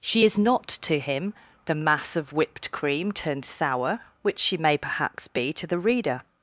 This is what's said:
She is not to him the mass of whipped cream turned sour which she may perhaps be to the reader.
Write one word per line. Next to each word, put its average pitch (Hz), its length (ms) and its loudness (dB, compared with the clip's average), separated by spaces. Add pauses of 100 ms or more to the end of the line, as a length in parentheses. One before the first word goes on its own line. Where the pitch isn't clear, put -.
She 220 240 4
is 214 140 4
not 233 300 2 (140)
to 156 180 0
him 143 340 -4 (320)
the 160 100 0
mass 151 400 0
of 151 180 -4
whipped - 380 -2
cream 151 400 -2
turned 139 340 -4
sour 139 540 0 (220)
which - 180 -2
she - 180 2
may 156 200 2
perhaps - 500 -4
be 131 260 -2
to - 140 -6
the 175 100 -2
reader. 180 460 0 (200)